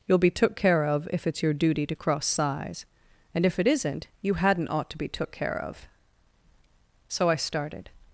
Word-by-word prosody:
You'll 185 - +6
be 180 -1 +5
took 230 - +2
care 175 -6 +4
of, 150 +2 -1
if 175 -1 -3
it's 160 - -2
your 155 -2 +2
duty 155 -1 +1
to 160 - -5
cross; 150 -2 -1
size 140 - -1 0.5
and 170 +2 +2
if 185 0 +1
it 225 - +3
isn't, 280 -1 0
you 200 0 +1
hadn't 180 -2 +2
ought 155 0 -2
to - - -11
be - - -4
took - - -6
care - - -4
of.' - - -9 1.2
So 175 -2 +1
I 165 - +4
started. 145 - -5
165 Hz, 200 wpm, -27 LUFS, 150-185 Hz, 1.2 s, You'll